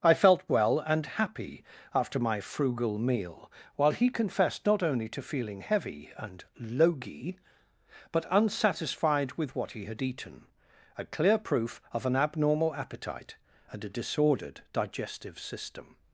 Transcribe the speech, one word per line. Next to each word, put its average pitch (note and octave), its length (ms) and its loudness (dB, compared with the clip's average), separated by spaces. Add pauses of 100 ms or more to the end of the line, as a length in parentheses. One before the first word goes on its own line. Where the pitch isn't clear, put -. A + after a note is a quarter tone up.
I E3 120 8
felt F#3 320 8
well A#2+ 320 4
and D#3 260 -2
happy G2 580 -6 (300)
after C3 240 0
my A2+ 240 0
frugal A#2+ 560 -2
meal, G#2+ 540 -2 (240)
while D3 160 4
he A#3+ 180 2
confessed - 560 0
not G#3 160 4
only C3 280 0
to - 120 -6
feeling G#2+ 400 -6
heavy G2 560 -4
and F#2 260 -10 (160)
"logy," B2+ 800 0 (720)
but E3 200 0
unsatisfied D#3+ 1000 2
with D3+ 220 -4
what A#2 180 -4
he G#2 120 -8
had G#2+ 160 -6
eaten A#2+ 460 -6 (500)
a F#2+ 80 -6
clear G3 320 2
proof C3 460 -2 (100)
of A#2+ 140 -2
an B2+ 80 2
abnormal D3+ 580 2
appetite - 600 -8 (360)
and G#2+ 120 -10
a G2+ 60 -8
disordered B2 720 -2 (100)
digestive G#2 680 -6
system. - 600 -12 (160)